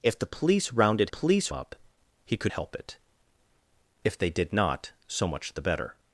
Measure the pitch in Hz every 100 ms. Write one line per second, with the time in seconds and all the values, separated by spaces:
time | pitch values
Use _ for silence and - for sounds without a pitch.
0 | 120 - - - 156 202 - 117 107 107
1 | 101 - 156 202 - 139 - - - _
2 | _ _ - 113 101 - 78 - - -
3 | _ _ _ _ _ _ _ _ _ _
4 | 104 - 90 87 85 101 90 65 - _
5 | _ - 92 71 - - 80 80 60 -
6 | _